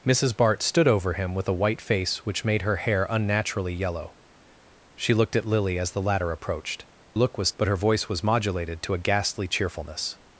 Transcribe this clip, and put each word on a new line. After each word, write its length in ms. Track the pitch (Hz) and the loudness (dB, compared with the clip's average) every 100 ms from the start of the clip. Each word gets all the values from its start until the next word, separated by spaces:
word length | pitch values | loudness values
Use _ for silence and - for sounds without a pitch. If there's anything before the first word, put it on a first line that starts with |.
Missus 300 | 127 127 135 | 2 2 2
Bart 300 | 107 113 104 | 4 2 4
stood 240 | - 170 147 | 2 4 4
over 260 | 107 90 | 4 2
him 220 | 87 92 | -2 -2
with 120 | 92 95 | -2 -2
a 60 | |
white 260 | 90 104 110 | 2 0 0
face 460 | - 101 92 - | -2 0 0 -4
which 200 | - - | -4 -4
made 180 | 113 107 | 0 0
her 140 | 95 95 | 0 -2
hair 280 | - 98 95 | 0 0 0
unnaturally 640 | 113 104 104 107 - 90 | -2 0 0 -2 -4 -4
yellow. 420 | 87 92 85 - - - - - - - - - | -4 -4 -4 -10 -18 -20 -20 -20 -20 -20 -20 -20
She 180 | - - | -6 2
looked 220 | 110 110 | 2 4
at 100 | 117 | 0
Lily 320 | 107 107 98 90 | 0 0 2 0
as 140 | 90 | -2
the 100 | 104 | -2
latter 300 | 98 98 87 | 0 0 -2
approached: 560 | 80 - 78 - - - - - | -4 -4 -6 -6 -10 -14 -20 -8
look 240 | 110 123 - | 0 0 2
was 140 | 95 - | -2 0
but 120 | 101 | 0
her 80 | 98 | 2
voice 320 | 104 110 - | 2 2 0
was 160 | 95 | -2
modulated 580 | 107 117 104 90 82 82 | 2 2 2 -2 -4 -8
to 120 | - | -4
a 40 | 92 | -2
ghastly 480 | 95 101 98 - 95 | 2 2 0 -4 -4
cheerfulness. 720 | - 90 - 76 76 - - - | -2 -2 -4 -10 -8 -10 -12 -20